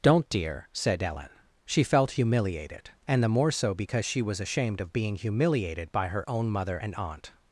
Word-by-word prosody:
"Don't, 155 Hz, +2 st, +7 dB
dear," 80 Hz, -9 st, -3 dB
said -, -, 0 dB
Ellen. -, -, -5 dB, 0.4 s
She -, -, +4 dB
felt 135 Hz, -1 st, +4 dB
humiliated, 105 Hz, -, -1 dB, 0.2 s
and 130 Hz, -2 st, +3 dB
the 115 Hz, -, +4 dB
more 135 Hz, +8 st, +4 dB
so 100 Hz, -7 st, +1 dB
because 105 Hz, +3 st, -2 dB
she 125 Hz, -, 0 dB
was 105 Hz, -3 st, -3 dB
ashamed 105 Hz, 0 st, -1 dB
of 90 Hz, -4 st, -6 dB
being 105 Hz, -2 st, -1 dB
humiliated 105 Hz, -, 0 dB
by 95 Hz, -, 0 dB
her 100 Hz, +6 st, -5 dB
own 115 Hz, -2 st, -1 dB
mother 95 Hz, -3 st, -2 dB
and 105 Hz, +3 st, -6 dB
aunt. 80 Hz, -7 st, -8 dB
105 Hz, 190 wpm, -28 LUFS, 95-120 Hz, 0.4 s, Don't